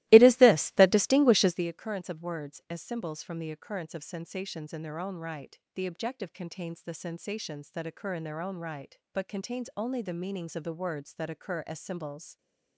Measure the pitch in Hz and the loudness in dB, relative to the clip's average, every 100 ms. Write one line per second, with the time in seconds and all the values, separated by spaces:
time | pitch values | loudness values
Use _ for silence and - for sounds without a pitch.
0 | _ 220 247 - 247 156 - - 190 208 | _ 12 12 10 8 8 0 6 6 6
1 | - 277 269 214 190 - 170 170 220 202 | 4 4 6 6 4 0 -6 -6 -8 -8
2 | 175 160 170 165 143 - _ 170 - 226 | -8 -10 -8 -6 -8 -12 _ -14 -8 -6
3 | 180 156 - 165 160 156 - 180 160 160 | -6 -8 -8 -8 -8 -10 -8 -8 -8 -12
4 | - 170 170 190 196 160 151 156 156 156 | -10 -12 -8 -10 -8 -10 -10 -10 -8 -8
5 | 196 180 165 156 139 - _ - 185 170 | -8 -8 -8 -10 -12 -20 _ -8 -8 -6
6 | 233 - 175 - 170 - 170 165 - 160 | -8 -6 -12 -10 -12 -8 -10 -10 -12 -10
7 | 170 165 - 214 - 147 147 175 165 - | -10 -10 -10 -10 -10 -12 -10 -10 -10 -10
8 | 202 175 160 156 185 180 165 147 - - | -8 -6 -6 -6 -8 -8 -8 -10 -14 -20
9 | _ - 185 196 196 247 240 - 233 254 | _ -8 -6 -8 -6 -8 -8 -8 -6 -4
10 | 190 170 190 196 170 165 160 165 180 151 | -6 -6 -6 -8 -8 -8 -8 -6 -6 -6
11 | 143 - 160 160 - 170 - 156 - 175 | -10 -10 -8 -8 -8 -8 -8 -12 -10 -8
12 | 151 147 - - _ _ _ | -8 -12 -18 -20 _ _ _